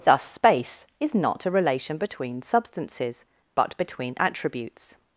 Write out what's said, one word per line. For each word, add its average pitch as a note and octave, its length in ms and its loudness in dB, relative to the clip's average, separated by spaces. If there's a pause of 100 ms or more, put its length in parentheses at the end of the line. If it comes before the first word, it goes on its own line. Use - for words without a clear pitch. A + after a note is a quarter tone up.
Thus C3+ 200 6
space - 640 2 (140)
is D4+ 120 0
not D#3+ 320 0
a F#3 60 0
relation D#3 460 0
between B2+ 440 -6
substances, - 840 -2 (280)
but - 220 0
between B2+ 440 -4
attributes. - 760 -4 (200)